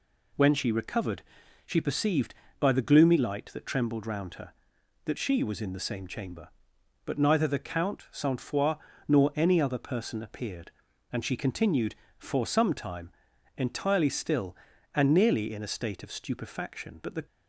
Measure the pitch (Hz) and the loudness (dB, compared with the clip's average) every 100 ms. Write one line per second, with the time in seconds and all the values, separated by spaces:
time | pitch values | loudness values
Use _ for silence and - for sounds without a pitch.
0 | _ _ _ - 143 143 123 110 - 233 | _ _ _ 4 4 4 0 -2 0 -2
1 | 143 95 - - - _ - 170 143 - | -2 -6 -10 -20 -20 _ -2 -2 0 -2
2 | 214 165 117 - _ _ 135 127 107 147 | 0 0 -2 -8 _ _ 2 2 8 8
3 | 170 170 113 101 - - - 135 117 110 | 10 6 2 -4 -8 -12 -6 -2 -2 -4
4 | 107 104 92 - 95 _ _ _ _ _ | -4 -6 -6 -10 -14 _ _ _ _ _
5 | - 156 - 269 117 101 104 92 - 98 | -6 -4 0 0 0 -2 -4 -4 -6 -6
6 | 92 - 95 80 80 _ _ _ _ _ | -8 -8 -10 -12 -16 _ _ _ _ _
7 | - - 143 156 147 135 - 165 185 - | -6 2 4 4 2 -2 -4 -4 -2 -6
8 | - - - 127 - 143 143 151 - - | -14 -6 -4 -4 -2 0 0 -2 -12 -16
9 | - 143 139 151 170 180 139 127 - 123 | 4 4 4 2 2 2 2 -4 -6 -6
10 | - 110 110 - 117 87 80 _ _ _ | -6 -8 -8 -8 -8 -8 -14 _ _ _
11 | _ 120 - 131 135 - 220 143 107 - | _ -6 -2 0 -2 0 2 2 0 -4
12 | _ _ - 139 113 - 226 147 101 87 | _ _ -4 -2 0 0 0 -2 -6 -10
13 | 85 _ _ _ _ - 127 - 196 196 | -12 _ _ _ _ -4 -4 -2 0 2
14 | 147 - - 143 92 - - _ _ - | 2 0 -2 -2 -2 -10 -20 _ _ 0
15 | 139 165 226 131 107 107 104 - 113 98 | 4 4 4 2 -2 -6 -8 -4 -6 -6
16 | - - - 120 110 - 175 - - 82 | -10 -12 -8 -8 -6 -8 -10 -10 -14 -10
17 | 170 170 156 _ | -8 -8 -12 _